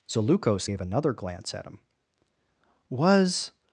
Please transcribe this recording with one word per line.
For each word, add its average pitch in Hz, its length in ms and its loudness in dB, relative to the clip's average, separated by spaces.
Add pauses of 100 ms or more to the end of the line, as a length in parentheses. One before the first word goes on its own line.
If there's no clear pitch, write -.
Zaleukos 113 600 2
gave 101 180 -6
another 120 320 -2
glance 90 420 -10
at 98 120 -10
him. - 140 -18 (1080)
was 180 640 2 (200)